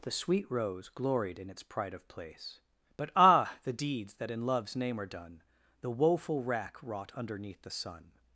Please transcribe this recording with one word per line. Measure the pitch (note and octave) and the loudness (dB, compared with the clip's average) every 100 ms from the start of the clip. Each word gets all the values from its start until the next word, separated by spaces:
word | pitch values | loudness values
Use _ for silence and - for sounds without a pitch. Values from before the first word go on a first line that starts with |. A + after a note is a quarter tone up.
The | B2+ | -4
sweet | - - G3 F#3+ | -4 0 0 0
rose | B2 G#2+ F#2 G2 | -2 -2 -4 -10
gloried | - C3 C3 G2 F2 | -4 0 2 0 -6
in | F#2+ | -10
its | F#2 | -12
pride | - - G2 | -6 -4 -4
of | F#2 _ | -6 _
place. | - D#2+ - - - _ _ _ - | -12 -12 -12 -16 -16 _ _ _ -10
But | D3+ | -2
ah! | F#3+ F#3 E3 A2 - | 8 10 10 4 -4
the | - | -6
deeds | A#2+ C#3+ B2+ G2+ | -4 -2 -2 -6
that | - A2+ | -8 -6
in | A2+ | -2
Love's | A#2+ B2+ G#2 | 2 0 0
name | C3 B2 A2+ | -2 -2 -2
are | |
done! | G2 F2+ E2+ E2 _ _ _ _ | -6 -8 -12 -18 _ _ _ _
The | B2+ | -6
woeful | A#2+ D#3+ E3+ - D3+ | 4 4 4 0 -2
wrack | A#2+ A#2 F#2+ - | 0 -2 -4 -10
wrought | B2+ G2+ G2 | -6 -6 -6
underneath | - A#2 G2+ G2+ F#2 | -8 -6 -4 -6 -10
the | F#2+ | -10
sun | - G2+ E2+ E2 _ _ | -8 -8 -10 -18 _ _